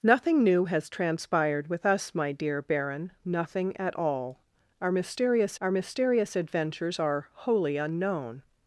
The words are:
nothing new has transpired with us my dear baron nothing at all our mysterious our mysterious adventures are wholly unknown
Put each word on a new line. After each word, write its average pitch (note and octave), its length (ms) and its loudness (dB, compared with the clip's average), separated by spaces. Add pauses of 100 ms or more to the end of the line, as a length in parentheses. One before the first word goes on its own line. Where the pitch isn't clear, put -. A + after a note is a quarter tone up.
nothing C4 400 6
new F#3 220 6
has E3 240 -2
transpired D#3 760 0
with E3+ 180 -6
us G3 300 0
my D3 160 -2
dear C#3+ 320 -4
baron C#3+ 480 -4 (120)
nothing F#3 540 -4
at F#3+ 180 -4
all C3 460 -2 (400)
our F3+ 100 0
mysterious A3 680 0
our F#3+ 100 0
mysterious G#3+ 640 0
adventures E3 720 -2
are C#3+ 240 -2
wholly F3 460 0
unknown D3+ 680 -4 (220)